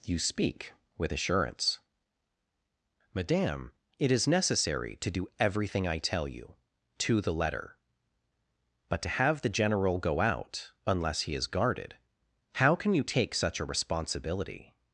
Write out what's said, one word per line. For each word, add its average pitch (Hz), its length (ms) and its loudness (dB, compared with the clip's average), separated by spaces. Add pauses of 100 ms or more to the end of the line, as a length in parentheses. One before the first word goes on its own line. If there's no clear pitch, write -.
You 87 140 0
speak - 560 -2 (240)
with 78 160 -2
assurance." - 680 -2 (1300)
"Madame, 90 600 0 (260)
it 139 120 2
is 123 160 4
necessary 82 720 0
to - 140 -4
do 90 180 -2 (100)
everything 101 480 0
I 80 120 0
tell 78 280 -2
you, 62 300 -12 (440)
to 110 200 4
the 90 140 0
letter." 80 420 -2 (1120)
"But - 140 -2
to 92 80 -4
have 143 320 2
the 120 80 0
general 98 480 2
go 85 240 0
out, - 500 -2 (140)
unless 82 360 2
he 78 120 -4
is 67 120 -2
guarded 92 520 -2 (560)
how 147 220 6
can 208 180 0
you 143 100 4
take - 300 0
such - 260 0
a 80 60 -2
responsibility? 80 1080 -4 (200)